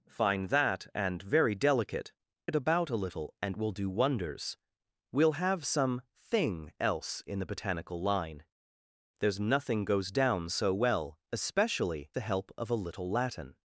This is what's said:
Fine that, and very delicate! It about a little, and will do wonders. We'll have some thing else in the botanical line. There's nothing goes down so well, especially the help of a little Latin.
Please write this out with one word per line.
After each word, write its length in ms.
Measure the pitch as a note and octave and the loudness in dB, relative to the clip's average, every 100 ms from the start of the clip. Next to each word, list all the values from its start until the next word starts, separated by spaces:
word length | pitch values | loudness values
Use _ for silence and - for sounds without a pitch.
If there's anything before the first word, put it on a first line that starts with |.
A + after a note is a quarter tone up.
| _ | _
Fine 400 | - G#2+ G2 F#2+ | 0 2 2 2
that, 400 | C#3 C3 F#2+ - | 2 2 0 -4
and 280 | - F#2+ F2+ | -2 -2 -2
very 340 | G2 D3+ C3+ | 0 2 4
delicate! 580 | G2 C#3 C3 G#2 D#2+ - _ _ _ | 2 2 2 2 -4 -6 _ _ _
It 100 | - | -2
about 340 | D3+ C3 E3+ E3 | 0 2 2 2
a 60 | |
little, 380 | A2+ F#2 F2 D2+ _ | 0 -2 -4 -8 _
and 160 | G2+ G2 | -4 0
will 160 | G#2+ | -2
do 180 | G2 G2 | 0 -2
wonders. 640 | F#2+ C3+ B2 E2 - - - _ _ _ _ _ | 2 2 2 -2 -4 -10 -12 _ _ _ _ _
We'll 200 | B2+ D#3+ | 4 4
have 340 | C#3+ F#3 F#3+ C#3+ | 4 -2 -2 -2
some 360 | D3+ C3 B2 _ | 0 2 0 _
thing 580 | _ - A3+ C#3 E2+ D#2 _ | _ -2 0 2 -2 -8 _
else 420 | A2 E2 - - - | 0 0 -4 -10 -6
in 120 | G2 | -4
the 80 | F#2 | -4
botanical 540 | - G#2 F2 E2 F2 | -4 -2 -4 -4 -2
line. 440 | G2 G2 D#2+ D2+ - _ _ _ _ _ _ _ | 0 0 -2 -8 -16 _ _ _ _ _ _ _
There's 200 | G#2 G2 | 0 2
nothing 440 | G#2 C#3 - A2 | 0 0 0 -2
goes 280 | G#2 G2+ F#2+ | 2 0 0
down 360 | G2+ C3 F#2+ E2+ | 0 2 2 -2
so 240 | - G2+ | 0 0
well, 440 | F#2+ B2 G2 D2+ - _ | 2 2 2 -2 -10 _
especially 800 | A2+ - - A3 - F#2+ D#2 C#2+ | -6 -2 0 0 0 -2 -2 -6
the 80 | C3 | -6
help 300 | G#2+ F#2+ - - | -2 -2 -2 -10
of 120 | A2 | -2
a 60 | A#2 | -2
little 340 | E2+ - F2+ | -2 -6 -2
Latin. 460 | A2 B2+ - C2+ - _ | 0 -2 -6 -12 -16 _